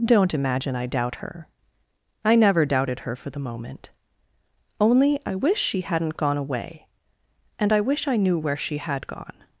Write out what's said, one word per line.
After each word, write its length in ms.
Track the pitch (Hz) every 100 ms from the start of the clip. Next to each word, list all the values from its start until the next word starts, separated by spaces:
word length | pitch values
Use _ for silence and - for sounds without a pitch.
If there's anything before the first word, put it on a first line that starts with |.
Don't 300 | 226 226 185
imagine 420 | 165 135 127 131
I 120 | 127 123
doubt 280 | 131 120
her. 320 | - - - - _ _ _ _ _ _ _
I 100 | 214
never 300 | 233 208 170
doubted 360 | 147 131 131 127
her 140 | -
for 140 | 123 151
the 100 | 143
moment. 520 | 131 117 120 131 - _ _ _ _ _ _ _ _ _
Only 400 | 214 247 285 294
I 100 | -
wish 240 | 190 269 427
she 220 | - 185
hadn't 360 | 175 165 165 -
gone 200 | 147 143
away; 500 | 143 127 - - _ _ _ _ _ _ _ -
and 120 | 208
I 100 | 214
wish 260 | 214 285 -
I 100 | 233
knew 200 | 190 170
where 180 | 156 143
she 200 | - 147
had 280 | - 139 -
gone." 360 | - - - _ _